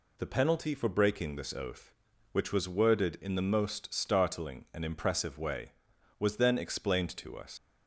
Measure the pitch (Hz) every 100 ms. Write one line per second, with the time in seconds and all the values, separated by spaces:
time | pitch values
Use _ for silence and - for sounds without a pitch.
0 | _ _ 90 - 147 165 156 139 113 90
1 | 104 101 78 71 67 - 64 60 - _
2 | _ _ _ 98 - 101 90 90 113 107
3 | 92 76 98 95 95 107 104 - - -
4 | - 98 90 - 78 64 - 82 80 82
5 | 98 87 82 71 78 65 58 _ _ _
6 | _ _ 104 101 123 123 82 - 101 92
7 | 87 - - 57 - - _ _